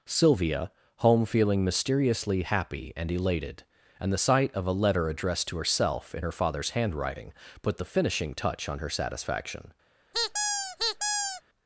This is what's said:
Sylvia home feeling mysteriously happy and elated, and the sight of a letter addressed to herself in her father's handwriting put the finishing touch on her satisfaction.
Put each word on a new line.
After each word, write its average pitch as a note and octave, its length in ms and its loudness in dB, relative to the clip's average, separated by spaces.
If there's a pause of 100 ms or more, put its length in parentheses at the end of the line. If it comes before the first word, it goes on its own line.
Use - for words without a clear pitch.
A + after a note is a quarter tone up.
Sylvia F2 640 4 (260)
home A#2 280 6
feeling G#2 380 4
mysteriously A2 800 2
happy D#2 520 -2
and E2+ 160 -2
elated, F2+ 520 -2 (360)
and F#2+ 120 0
the F#2+ 60 2
sight C3 380 2
of F#2 120 -2
a F#2 60 2
letter F#2+ 360 2
addressed F2 400 -2
to F2 100 -6
herself D#2+ 580 -2
in - 80 -6
her E2 120 -4
father's D2 380 -2
handwriting D2 600 -4 (300)
put - 160 0
the - 60 -4
finishing G2+ 500 -2
touch - 340 -4
on D2 100 -4
her D2+ 120 -6
satisfaction. - 840 -6 (1900)